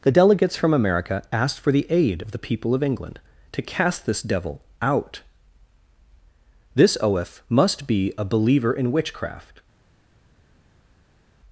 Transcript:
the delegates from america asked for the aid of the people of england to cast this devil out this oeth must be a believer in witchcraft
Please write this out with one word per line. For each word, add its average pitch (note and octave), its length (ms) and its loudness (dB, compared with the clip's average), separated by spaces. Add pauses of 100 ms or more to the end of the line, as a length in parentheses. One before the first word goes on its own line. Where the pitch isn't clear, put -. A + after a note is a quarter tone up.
the C#3 80 4
delegates F#3 460 4
from D#3+ 160 0
america F#2+ 580 0
asked A#2+ 300 -2
for C#3+ 120 0
the C#3 180 0
aid B2+ 320 0
of - 100 -12
the - 80 -10
people - 360 -4
of C3+ 100 -2
england G2 360 -6 (320)
to - 120 -6
cast - 420 -2
this A2 160 -2
devil E2+ 400 -4 (180)
out - 420 -2 (1500)
this E3 260 6
oeth F#2+ 460 -2
must C#3 400 2
be G2 300 0
a G#2 80 -4
believer A#2 480 2
in B2 180 -2
witchcraft - 720 -8 (1900)